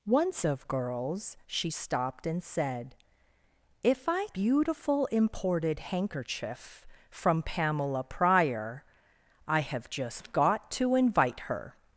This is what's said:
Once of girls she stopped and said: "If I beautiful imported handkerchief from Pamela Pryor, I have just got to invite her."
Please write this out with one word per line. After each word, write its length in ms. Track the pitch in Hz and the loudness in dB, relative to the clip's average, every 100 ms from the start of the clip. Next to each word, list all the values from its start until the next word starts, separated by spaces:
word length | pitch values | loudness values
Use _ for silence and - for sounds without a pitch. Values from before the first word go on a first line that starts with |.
| - | 4
Once 400 | 254 359 - | 2 2 0
of 240 | 165 135 - | -2 -2 -2
girls 680 | 135 123 123 127 185 - - - | -2 -2 -2 -4 -4 -8 -18 -8
she 200 | - 170 | -6 -4
stopped 600 | - - 135 127 - 170 | -6 -4 -2 -2 -4 -4
and 160 | 165 | -4
said: 500 | - - 143 123 127 - _ _ _ _ _ _ _ _ | -4 -2 -2 -2 -8 -16 _ _ _ _ _ _ _ _
"If 260 | 226 262 - | 2 2 0
I 200 | 349 415 | -2 -2
beautiful 760 | 180 202 277 302 320 - 285 277 | -2 2 2 2 -2 0 0 2
imported 720 | 220 220 - 190 175 160 156 | 2 2 0 0 0 0 -2
handkerchief 1080 | - 180 196 147 120 - 110 123 - - - - _ | -4 -4 -2 -6 -8 -8 -8 -8 -14 -20 -20 -20 _
from 320 | - 185 165 | -2 2 2
Pamela 640 | - - 156 151 139 131 | 0 -2 0 0 0 -2
Pryor, 800 | 127 - 180 185 156 113 107 127 _ _ _ _ _ _ - | -4 0 6 6 4 0 -6 -10 _ _ _ _ _ _ -2
I 140 | 156 | -2
have 300 | 147 131 - | 0 -6 -6
just 420 | - 120 - - | -6 -6 -8 -4
got 380 | - 151 214 - | 2 4 2 -4
to 260 | - 254 254 | -2 2 4
invite 540 | 254 180 127 - - | 4 4 2 0 -6
her." 240 | 92 - - _ | -6 -6 -18 _